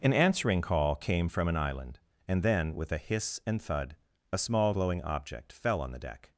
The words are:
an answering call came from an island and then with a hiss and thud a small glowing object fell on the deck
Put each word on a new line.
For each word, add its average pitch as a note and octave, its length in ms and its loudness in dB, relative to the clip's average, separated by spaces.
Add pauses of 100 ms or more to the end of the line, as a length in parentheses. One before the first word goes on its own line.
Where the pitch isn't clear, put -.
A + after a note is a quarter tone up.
an C3+ 100 6
answering B2+ 480 4
call D2+ 340 2
came E2+ 340 0
from E2+ 180 0
an E2 80 2
island C2+ 440 -4 (260)
and F#2 160 0
then E2+ 320 0
with D#2+ 200 -4
a D#2 40 -2
hiss - 480 -6
and A2 160 -2
thud C#2+ 360 -4 (340)
a F#2+ 60 -2
small G#2+ 360 0
glowing F#2 360 0
object C#2+ 480 -6
fell G#2+ 280 -2
on C2 120 -6
the A#1+ 80 -10
deck B1 380 -12